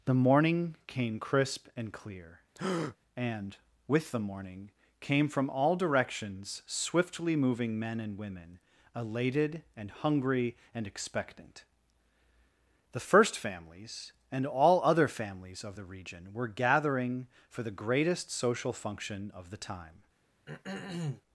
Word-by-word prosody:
The 130 - +3
morning 160 +6 +5
came 115 -4 -3
crisp 135 +2 0
and 110 -4 -7
clear, 90 -5 -15 0.7
and, 110 -5 -5 0.3
with 155 +4 +2
the 120 - -2
morning, 95 -1 -9 0.3
came 145 +1 +3
from 140 -2 -1
all 145 +6 +3
directions 125 - -1
swiftly 170 -1 0
moving 120 -5 +1
men 115 +1 -4
and 105 -3 -8
women, 90 -4 -12 0.3
elated 130 +8 -1
and 105 -3 -11
hungry 130 -3 0 0.2
and 115 -2 -5
expectant. 100 - -8 1.3
The - - -6
first - - +7
families 90 +4 -10 0.2
and 130 +1 -1
all 155 +6 +6
other 160 -3 +6
families 95 -5 -9
of 105 -4 -12
the 105 +1 -13
region 95 -1 -14
were 125 +3 -4
gathering 125 +1 +2 0.2
for 125 - -8
the 115 - -6
greatest 150 - 0
social 120 0 -1
function 105 -1 -8
of 90 -2 -17
the 105 - -12
time. 90 -1 -12
120 Hz, 125 wpm, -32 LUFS, 100-140 Hz, 1.3 s, first